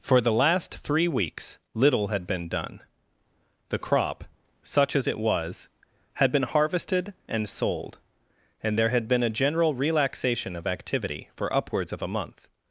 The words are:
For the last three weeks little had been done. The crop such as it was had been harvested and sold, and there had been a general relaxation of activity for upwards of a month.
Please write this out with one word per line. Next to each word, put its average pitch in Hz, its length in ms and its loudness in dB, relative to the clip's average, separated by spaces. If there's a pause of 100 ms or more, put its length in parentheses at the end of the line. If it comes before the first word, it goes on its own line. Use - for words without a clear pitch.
For 127 180 6
the 113 140 4
last 151 460 2
three 156 280 0
weeks - 520 -4 (160)
little 113 320 4
had 98 180 -2
been 87 220 -2
done. 82 340 -4 (880)
The 107 100 0
crop 98 460 0 (380)
such - 320 2
as 135 120 0
it 123 100 -2
was 90 520 -2 (460)
had 131 160 2
been 135 200 0
harvested 180 640 0 (140)
and 110 200 -2
sold, 90 520 -4 (640)
and 107 140 0
there 113 120 4
had 117 180 0
been 123 160 2
a 117 60 2
general 147 460 0
relaxation 135 800 -2
of 87 120 -4
activity 92 680 -4
for - 200 -2
upwards 101 380 -2
of 90 80 -6
a 90 80 -4
month. 95 380 -6 (220)